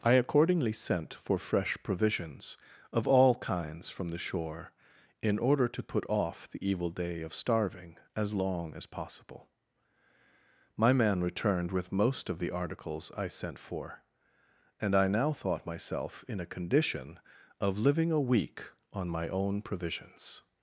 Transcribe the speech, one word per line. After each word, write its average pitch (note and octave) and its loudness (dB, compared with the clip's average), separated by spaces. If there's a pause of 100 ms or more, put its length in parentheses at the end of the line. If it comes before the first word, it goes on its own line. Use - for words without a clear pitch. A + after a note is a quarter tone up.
I A#2+ 6
accordingly D3 4
sent E2+ -2
for - 0
fresh - 0
provisions F#2 -2 (340)
of A2+ 0
all C3 6
kinds E2 -4
from F2 -4
the E2+ -4
shore, E2 -4 (480)
in G#2 2
order C3 4
to - -6
put - -2
off F#2+ -2
the - -4
evil F2 2
day F2 -4
of D#2+ -8
starving F#2+ -2 (160)
as G#2 -2
long F2+ 0
as E2 -10
possible. - -10 (1300)
My A2+ 6
man G#2+ 4
returned F2 0
with F#2 -2
most G#2+ 2
of F2 -4
the F2+ -2
articles E2+ -6
I G2+ -4
sent E2 -8
for, - -10 (760)
and G2 2
I G2 6
now A#2 2
thought F2+ -4
myself E2 -6
in G#2+ -6
a F2 -6
condition F2 -2 (400)
of G2 0
living D3+ 2
a D#3 2
week A#2+ 2 (300)
on F2+ -2
my E2 -2
own G2 -2
provisions. - -8 (200)